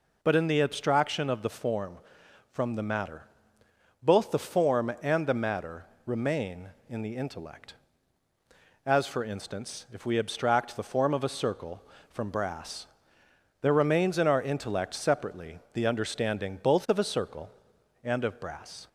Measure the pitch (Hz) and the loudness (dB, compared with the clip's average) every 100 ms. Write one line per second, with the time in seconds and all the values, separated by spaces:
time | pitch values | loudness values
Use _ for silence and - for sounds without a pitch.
0 | _ _ 165 156 165 151 143 - - 143 | _ _ 4 4 4 2 2 0 2 4
1 | 151 - 139 120 110 - 123 107 95 90 | 4 0 -2 -2 -4 -4 -2 -2 -4 -10
2 | - - - - _ - 120 110 107 107 | -20 -20 -20 -20 _ -4 -2 -2 -2 -2
3 | 92 78 - _ _ _ _ _ _ _ | -2 -10 -18 _ _ _ _ _ _ _
4 | 131 190 214 151 - 185 156 123 117 117 | 6 6 4 -2 0 2 4 4 2 -2
5 | 143 160 147 120 110 101 82 85 - _ | 0 0 2 0 0 -2 -6 -12 -16 _
6 | - 117 127 156 98 90 95 - - 113 | -6 -2 0 -2 -4 -8 -14 -18 -10 -6
7 | 107 120 139 - 80 - - - _ _ | -6 -6 -8 -8 -14 -16 -20 -20 _ _
8 | _ _ _ _ _ _ _ _ 135 139 | _ _ _ _ _ _ _ _ 2 2
9 | 135 131 110 98 - 101 - - - 107 | 2 -4 -4 -6 -6 -10 -8 -14 -14 -10
10 | 120 117 110 - 120 120 - - - 127 | 0 0 0 -2 4 4 2 -10 -4 0
11 | 139 143 131 - 123 98 87 87 - - | 2 0 -2 -2 -2 -2 -10 -12 -16 -20
12 | - - 104 107 98 82 - - - _ | -12 -8 -4 -2 -2 -6 -12 -14 -16 _
13 | _ _ _ _ _ _ 139 147 147 160 | _ _ _ _ _ _ 2 4 4 4
14 | 185 170 160 135 135 143 120 98 92 - | 2 2 4 4 2 -4 -2 -2 -2 -2
15 | - 143 104 92 82 85 _ 117 113 117 | 0 0 0 -10 -14 -14 _ 0 0 0
16 | 110 - 110 107 98 95 131 165 - 202 | -4 -2 -2 0 -4 0 4 4 4 0
17 | 202 - 92 78 87 - _ _ _ _ | 2 -2 -4 -8 -14 -18 _ _ _ _
18 | 120 123 117 - 90 73 - - - | -2 0 0 -4 -12 -10 -14 -18 -18